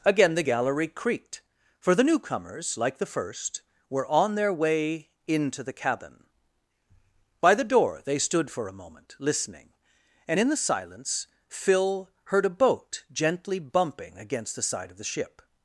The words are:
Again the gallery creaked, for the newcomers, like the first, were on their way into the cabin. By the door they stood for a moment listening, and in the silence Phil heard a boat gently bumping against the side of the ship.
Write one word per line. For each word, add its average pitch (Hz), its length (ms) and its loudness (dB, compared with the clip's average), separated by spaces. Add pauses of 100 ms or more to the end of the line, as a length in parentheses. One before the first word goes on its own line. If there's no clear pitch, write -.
Again 196 320 6
the 170 80 0
gallery 135 460 0
creaked, - 540 -6 (380)
for 180 160 4
the 220 80 4
newcomers, 143 720 -2
like 123 220 0
the 202 60 -2
first, - 580 -8 (260)
were 131 180 -2
on 185 280 2
their 208 180 0
way 156 560 -2 (180)
into 147 360 0
the 127 100 -8
cabin. 101 520 -4 (1160)
By 185 140 8
the 233 100 -2
door 185 380 2
they 143 160 -2
stood 160 320 0
for 113 160 -6
a 95 60 -12
moment 85 460 -18
listening, 143 500 -4 (580)
and 165 120 2
in 233 120 4
the 294 80 0
silence 95 720 -4 (220)
Phil 190 600 2 (160)
heard 196 200 2
a 190 40 2
boat 185 600 0
gently 180 480 -2
bumping 139 580 -2
against 110 380 -6
the 131 60 -6
side 92 280 -4
of 90 80 -20
the 107 60 -14
ship. - 380 -8 (220)